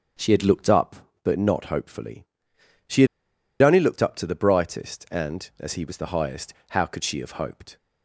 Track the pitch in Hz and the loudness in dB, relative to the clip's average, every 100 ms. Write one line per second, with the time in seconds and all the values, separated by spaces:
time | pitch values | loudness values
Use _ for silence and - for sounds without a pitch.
0 | _ - - 101 95 90 - 101 - - | _ -8 2 2 4 2 4 2 0 -10
1 | _ _ - 82 101 85 - 73 - - | _ _ -4 0 0 -2 -4 -8 -8 -14
2 | 55 55 _ _ _ _ _ _ _ - | -14 -16 _ _ _ _ _ _ _ 2
3 | 135 _ _ _ _ _ 139 185 151 - | 2 _ _ _ _ _ 6 6 2 0
4 | 117 - 82 85 101 92 82 - - - | -4 -2 -8 0 2 4 2 -8 -14 -18
5 | - 90 76 87 - _ 76 - 73 - | -8 -6 -6 -8 -14 _ -10 -8 -10 -10
6 | 76 87 73 67 - - _ 95 85 - | -6 -4 -4 -8 -16 -20 _ -4 -4 -6
7 | - 71 62 - 69 - - - _ _ | -8 -8 -10 -10 -10 -10 -20 -20 _ _